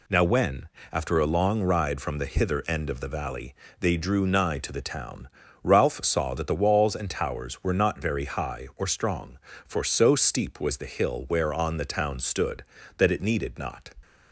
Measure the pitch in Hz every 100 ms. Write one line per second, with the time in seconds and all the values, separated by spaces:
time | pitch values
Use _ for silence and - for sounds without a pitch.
0 | _ 92 87 123 92 67 - - - 82
1 | - 82 76 85 95 110 92 87 73 71
2 | - 73 69 - 101 73 - 80 73 64
3 | 67 76 69 62 62 - - - 90 85
4 | 82 101 95 98 87 78 - 69 69 76
5 | 55 50 64 - - - - 98 143 -
6 | - - 67 69 78 82 104 104 107 101
7 | 98 - 71 60 62 - 92 92 104 -
8 | 85 71 71 - 71 60 67 - - -
9 | 110 78 50 64 - - - - 71 -
10 | 113 143 - - 90 - 73 69 67 -
11 | 67 62 65 85 78 73 82 80 73 -
12 | 73 67 - 95 62 60 - - - -
13 | 92 87 101 101 67 - 67 - - -
14 | - _ _